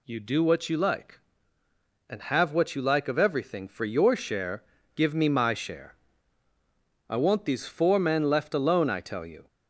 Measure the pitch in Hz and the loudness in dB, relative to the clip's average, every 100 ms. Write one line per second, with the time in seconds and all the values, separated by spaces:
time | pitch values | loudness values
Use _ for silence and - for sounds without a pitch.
0 | - 117 104 147 165 165 - 160 190 - | -8 -10 -2 2 4 2 2 0 0 -2
1 | - - _ _ _ _ _ _ _ _ | -8 -20 _ _ _ _ _ _ _ _
2 | _ 110 - 147 170 156 160 139 131 143 | _ -14 -2 0 2 0 -2 -2 0 0
3 | 139 127 202 151 - 104 95 - 110 117 | 0 0 0 0 -6 -10 -10 -6 -2 4
4 | 208 247 - 104 90 98 _ _ _ - | 4 2 -4 -4 -4 -6 _ _ _ -2
5 | 156 156 151 139 117 110 - 76 67 _ | 0 2 2 2 2 0 -6 -12 -16 _
6 | _ _ _ _ _ _ _ _ _ _ | _ _ _ _ _ _ _ _ _ _
7 | _ 113 160 208 165 127 - - 170 196 | _ 0 2 0 0 -4 -6 0 2 4
8 | 170 160 147 147 - 147 139 175 143 95 | 2 0 2 0 0 -2 2 2 2 -2
9 | - 95 82 80 - _ | -6 -10 -10 -14 -20 _